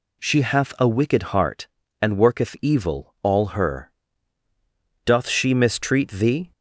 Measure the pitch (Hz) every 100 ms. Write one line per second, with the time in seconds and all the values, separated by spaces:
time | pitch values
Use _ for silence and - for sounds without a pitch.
0 | _ _ - 151 131 139 139 - 127 113
1 | 151 120 - 98 78 - - _ _ _
2 | 107 98 117 - 120 - 143 147 87 69
3 | - _ 101 98 101 104 87 67 - _
4 | _ _ _ _ _ _ _ _ _ _
5 | - 120 - - 135 127 120 - - 135
6 | 139 98 117 143 180 _